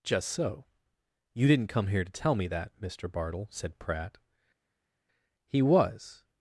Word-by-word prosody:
Just -, -, 0 dB
so!" -, -, -3 dB, 0.7 s
"You 125 Hz, +4 st, +4 dB
didn't 140 Hz, -7 st, +6 dB
come 110 Hz, -1 st, 0 dB
here 100 Hz, -1 st, +1 dB
to 90 Hz, -, -16 dB
tell 155 Hz, +9 st, +1 dB
me 95 Hz, -8 st, -2 dB
that, 85 Hz, -1 st, -5 dB
Mister 90 Hz, -2 st, -8 dB
Bartle," 85 Hz, +3 st, -6 dB
said 90 Hz, -4 st, -8 dB
Pratt. 80 Hz, -1 st, -6 dB, 1.3 s
He 140 Hz, -, +1 dB
was 330 Hz, -, +3 dB
100 Hz, 150 wpm, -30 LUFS, 85-135 Hz, 1.3 s, didn't